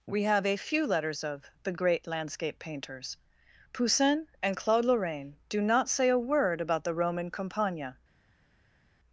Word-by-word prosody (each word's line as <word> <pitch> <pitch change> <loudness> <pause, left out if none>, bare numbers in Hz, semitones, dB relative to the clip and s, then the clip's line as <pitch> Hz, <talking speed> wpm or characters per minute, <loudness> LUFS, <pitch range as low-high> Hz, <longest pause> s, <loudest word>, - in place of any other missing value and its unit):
We 205 +1 -1
have 205 -1 +3
a 200 0 +2
few 310 +8 0
letters 155 - -1
of 145 -2 -6
the 195 - -4
great 175 -2 +1
landscape 160 -1 -5
painters; 135 -4 -9 0.6
Poussin 275 +6 +3
and 195 0 +1
Claude 225 +4 +2
Lorraine 165 - 0
do 210 - -1
not 230 +5 +3
say 260 -2 +3
a 250 0 +5
word 245 - +1
about 165 -1 -1
the 170 -1 -1
Roman 175 0 -1
Campagna. 185 -9 -4
185 Hz, 150 wpm, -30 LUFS, 160-230 Hz, 0.6 s, a